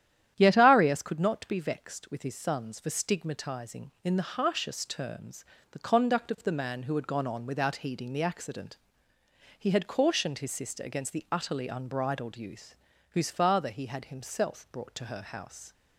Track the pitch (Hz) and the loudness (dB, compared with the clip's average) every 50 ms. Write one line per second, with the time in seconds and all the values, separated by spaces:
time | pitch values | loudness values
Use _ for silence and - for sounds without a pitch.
0 | _ _ _ _ _ _ _ - 196 196 190 233 240 262 277 233 170 143 143 - | _ _ _ _ _ _ _ 8 8 8 10 10 10 12 10 10 8 6 4 0
1 | - - 165 151 170 208 220 - - - 208 185 151 156 135 - _ - - - | -2 -6 -2 2 2 0 0 -2 -6 -4 -4 -2 -2 -4 -6 -6 _ -16 -14 -14
2 | - - 147 131 - 135 - - - 175 151 131 113 110 110 - _ 160 - - | -12 -12 -12 -8 -6 -8 -8 -4 -2 -2 -2 -2 -4 -8 -12 -8 _ -6 -4 -4
3 | - - 208 165 - 160 147 - - 147 131 123 120 113 - 120 117 139 _ _ | 0 0 -2 -2 0 -6 -6 -6 -6 -8 -8 -8 -10 -10 -12 -14 -14 -14 _ _
4 | _ 180 185 190 175 - - - 262 339 339 - - - - - - - - - | _ 0 0 0 0 -2 -2 0 0 0 0 0 -6 -6 -6 -8 -8 -8 -6 -6
5 | 135 113 113 - 104 117 - - - _ - - _ _ - - - - 226 233 | -6 -6 -8 -10 -12 -14 -16 -18 -20 _ -20 -20 _ _ -18 -14 0 4 4 6
6 | 247 240 247 233 - - 226 - - 202 170 143 131 123 123 123 123 135 156 151 | 6 4 2 0 0 -4 -8 -4 -2 -2 -2 -2 -2 -4 -4 -6 -4 -2 -2 -2
7 | 135 - 143 143 135 127 113 117 120 127 139 139 139 139 - - - 139 127 - | -2 -2 -2 -2 -2 -2 -4 -6 -6 -6 -2 0 0 0 0 -2 -8 -8 -6 -6
8 | 123 123 131 143 160 175 170 - - - - 101 101 - - _ _ _ _ _ | -8 -6 -4 -2 -2 -2 -4 -6 -12 -10 -10 -10 -12 -14 -16 _ _ _ _ _
9 | _ _ _ _ _ _ _ _ _ - - _ - 202 180 208 175 - - - | _ _ _ _ _ _ _ _ _ -20 -20 _ 0 2 2 2 2 2 2 4
10 | 269 330 330 - - 165 139 - 139 127 - - 131 - - - 117 123 135 143 | 4 4 4 2 -2 -2 -4 -4 -6 -6 -6 -6 -8 -8 -8 -10 -10 -6 -6 -6
11 | 135 - - 160 - _ 170 175 - - 156 135 127 120 120 127 127 123 135 135 | -6 -4 -6 -8 -4 _ -4 -4 -2 -4 -4 -4 -4 -6 -6 -8 -8 -6 -4 -2
12 | 131 135 139 135 123 117 104 117 113 95 - - - - - _ _ _ _ _ | 0 -2 -2 -2 -6 -10 -8 -10 -12 -12 -12 -14 -18 -20 -20 _ _ _ _ _
13 | _ _ _ 175 156 - - - 175 180 196 190 143 123 104 123 135 113 135 135 | _ _ _ -2 -2 -2 0 2 4 4 4 4 0 -2 -6 -6 -8 -8 -8 -10
14 | 131 - 139 131 123 - - - 208 - - - - _ - 127 - - _ - | -10 -12 -14 -14 -12 -10 -2 -2 -2 -2 -2 -12 -20 _ -10 -10 -10 -10 _ -12
15 | 123 113 120 101 101 - - 104 92 - - - - - _ _ _ _ _ | -10 -8 -8 -10 -10 -10 -12 -12 -12 -12 -16 -18 -18 -20 _ _ _ _ _